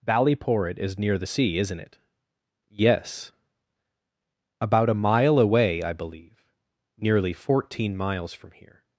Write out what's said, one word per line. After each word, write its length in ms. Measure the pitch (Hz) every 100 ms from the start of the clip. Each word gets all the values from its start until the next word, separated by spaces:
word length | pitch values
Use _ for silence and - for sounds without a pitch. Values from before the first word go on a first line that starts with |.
Ballyporrit 720 | - 113 139 143 - 110 87 92
is 200 | 95 95
near 200 | 104 98
the 100 | 90
sea, 320 | - 120 82
isn't 220 | 101 87
it?" 180 | - _ _ _ _ _ _ _ _
"Yes. 640 | 104 110 - - - - _ _ _ _ _ _ _ _ _ _ _ _ _
About 280 | 113 113 113
a 40 |
mile 460 | 104 104 113 143 147
away, 420 | 107 113 107 85
I 120 | 85
believe. 520 | 82 85 80 82 _ _ _ _ _ _ _
Nearly 360 | 107 107 92
fourteen 640 | 85 - 135 - - 107 95
miles 380 | 95 92 87
from 180 | - -
here." 320 | - 90 _ _